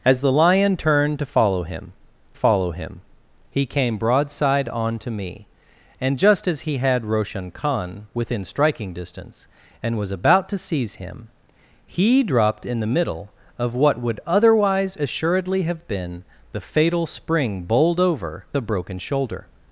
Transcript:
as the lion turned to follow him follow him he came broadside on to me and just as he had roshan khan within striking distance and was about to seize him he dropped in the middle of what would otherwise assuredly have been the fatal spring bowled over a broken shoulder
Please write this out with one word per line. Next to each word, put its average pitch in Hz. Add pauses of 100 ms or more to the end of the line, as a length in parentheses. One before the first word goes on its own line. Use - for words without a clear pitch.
as 131
the 135
lion 180
turned 147
to 147
follow 101
him 82 (420)
follow 98
him 80 (480)
he 139
came 120
broadside 135
on 113
to 123
me 104 (540)
and 131
just 196
as 190
he 147
had 127
roshan 107
khan 104
within 117
striking 139
distance - (340)
and 117
was 98
about 143
to 196
seize 131
him 90 (560)
he 240
dropped 120
in 120
the 110
middle 107 (260)
of 120
what 135
would 117
otherwise 196
assuredly 180
have 165
been 90 (300)
the 110
fatal 165
spring 117
bowled 147
over 98
a 135
broken 101
shoulder 131 (240)